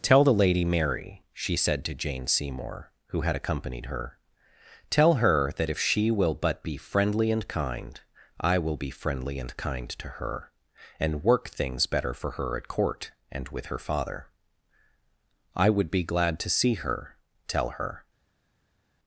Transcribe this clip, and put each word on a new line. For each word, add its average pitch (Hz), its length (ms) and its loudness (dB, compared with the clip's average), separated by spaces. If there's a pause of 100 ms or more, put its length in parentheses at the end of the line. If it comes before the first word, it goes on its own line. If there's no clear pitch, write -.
Tell 139 220 8
the 139 100 6
Lady 92 300 6
Mary," 82 680 0
she - 240 -4
said 73 260 0
to 78 120 -6
Jane 65 300 -6
Seymour, 64 680 -4 (140)
who 82 140 -2
had 78 140 0
accompanied 67 540 -4
her," 60 320 -8 (720)
tell 156 240 6
her 80 380 4
that 80 180 0
if 76 80 -2
she 107 320 2
will 92 240 2
but 78 320 -2
be 80 120 -4
friendly 104 540 2
and 110 160 0
kind 64 540 -6 (400)
I 90 180 2
will 78 180 0
be 69 140 -6
friendly 67 480 -4
and 64 180 -8
kind 64 320 -4
to - 200 -10 (100)
her - 320 -8 (480)
and 78 240 0
work 117 260 4
things 65 380 -4
better 67 260 -2
for - 200 -6
her 62 240 -4
at 58 100 -8
court - 460 -4 (180)
and 67 200 -6
with 67 160 -6
her 67 120 -6
father.... 71 480 -4 (1300)
I 92 160 6
would 98 220 2
be 92 100 2
glad 85 380 0
to 95 100 -6
see 123 240 2
her, - 420 -6 (300)
tell 60 240 0
her." - 340 -8 (1040)